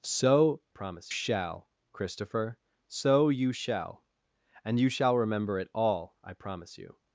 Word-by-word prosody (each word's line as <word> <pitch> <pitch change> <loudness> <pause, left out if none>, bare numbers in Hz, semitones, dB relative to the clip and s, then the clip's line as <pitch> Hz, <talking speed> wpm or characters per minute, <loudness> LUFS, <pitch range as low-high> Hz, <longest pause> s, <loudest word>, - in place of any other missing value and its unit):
"So 145 +4 +4
promise 95 -3 -11
shall, - - -3 0.2
Christopher, 110 +2 -6 0.3
so 140 +2 +4
you 130 -2 +1
shall! - - -5 0.6
And 115 +3 0
you 130 +1 +4
shall 125 -1 +2
remember 105 -4 -1
it 95 - -8
all, 110 -1 -1
I - - -14
promise 95 -3 -12
you. - - -18
115 Hz, 135 wpm, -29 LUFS, 105-130 Hz, 0.6 s, So